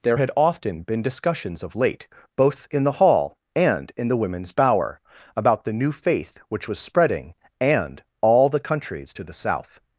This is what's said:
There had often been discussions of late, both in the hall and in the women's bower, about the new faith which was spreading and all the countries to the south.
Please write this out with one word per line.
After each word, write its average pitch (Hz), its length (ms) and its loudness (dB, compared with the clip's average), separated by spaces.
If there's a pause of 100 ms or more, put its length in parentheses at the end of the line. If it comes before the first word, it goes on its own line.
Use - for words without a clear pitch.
There 120 140 2
had 135 220 0
often 113 460 -2
been 113 200 -4
discussions 120 600 -4
of 87 120 -12
late, 117 320 -2 (300)
both 139 340 2
in 139 140 0
the 139 80 0
hall 113 440 2 (200)
and 110 400 0
in 120 120 -4
the 127 80 2
women's 92 360 -4
bower, 113 480 0 (360)
about 113 280 0
the 110 80 -4
new 127 180 -2
faith - 480 -4 (100)
which 107 200 -8
was 107 120 -6
spreading 95 540 0 (260)
and 107 440 0 (180)
all 120 280 6
the 143 100 -2
countries 95 540 -8
to 98 100 -12
the 82 100 -12
south. - 460 -6 (200)